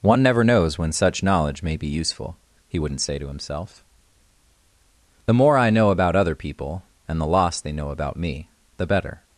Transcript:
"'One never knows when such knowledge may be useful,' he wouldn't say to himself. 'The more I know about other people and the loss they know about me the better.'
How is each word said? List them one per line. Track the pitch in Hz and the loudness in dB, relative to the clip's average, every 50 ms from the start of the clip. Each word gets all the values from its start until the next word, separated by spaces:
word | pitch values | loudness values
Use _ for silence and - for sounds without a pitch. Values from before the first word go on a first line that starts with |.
"'One | - - 113 131 131 | 4 4 4 6 4
never | 127 120 120 113 | 4 4 4 4
knows | 117 123 104 82 80 76 | 4 4 4 4 2 0
when | - 82 80 | -2 -4 -4
such | 80 - 98 90 - - 95 | 0 2 0 0 0 0 0
knowledge | 95 98 87 78 73 69 - 90 | 2 2 2 0 -2 -4 -6 -6
may | 80 78 | -6 -6
be | 76 78 | -4 -6
useful,' | 73 73 80 80 - - - - 82 85 _ _ _ _ _ _ | -6 -6 -4 -4 -6 -8 -8 -12 -14 -14 _ _ _ _ _ _
he | _ - | _ -6
wouldn't | 87 76 73 69 65 | -4 -4 -4 -4 -6
say | - - 71 69 | -6 -6 -6 -8
to | 71 | -8
himself. | 69 69 - - - 71 76 92 - - - _ _ _ _ _ _ _ _ _ _ _ _ _ _ _ _ _ _ _ _ _ _ _ _ _ _ _ _ _ | -10 -12 -12 -10 -8 -8 -8 -8 -12 -16 -20 _ _ _ _ _ _ _ _ _ _ _ _ _ _ _ _ _ _ _ _ _ _ _ _ _ _ _ _ _
'The | - | 0
more | 117 120 135 147 147 | 2 4 4 4 4
I | 135 120 113 | 4 4 4
know | 110 113 110 101 | 4 4 4 4
about | 95 87 92 87 85 | 4 4 2 2 2
other | 98 98 85 78 | 2 2 0 -2
people | - - 76 67 - 69 71 82 92 - _ _ _ _ | -4 -8 -12 -10 -10 -10 -10 -10 -12 -14 _ _ _ _
and | - 80 80 | -6 -4 -2
the | 78 | 0
loss | 76 87 95 90 87 - - | 2 2 2 2 2 -2 -6
they | - 73 | -10 -8
know | 73 76 73 71 | -8 -6 -6 -8
about | 69 65 76 69 - | -6 -6 -8 -8 -6
me | 78 87 85 67 76 80 _ _ _ _ _ _ | -6 -6 -6 -8 -8 -14 _ _ _ _ _ _
the | - 92 | -10 -4
better.' | 82 98 95 - 98 - - _ _ _ | -2 -2 -2 -2 -6 -14 -16 _ _ _